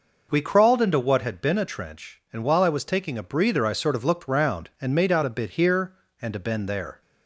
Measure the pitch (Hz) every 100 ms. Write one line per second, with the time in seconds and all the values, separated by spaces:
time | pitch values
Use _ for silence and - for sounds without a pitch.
0 | _ _ _ 147 147 196 220 247 214 151
1 | 123 131 117 90 139 202 190 - 85 76
2 | - - _ 117 117 165 185 147 - 190
3 | 185 117 90 147 220 170 110 104 156 127
4 | 127 170 - 135 151 87 82 _ 131 147
5 | 185 170 139 117 107 - 175 185 185 _
6 | _ _ 117 104 101 110 98 101 80 -
7 | _ _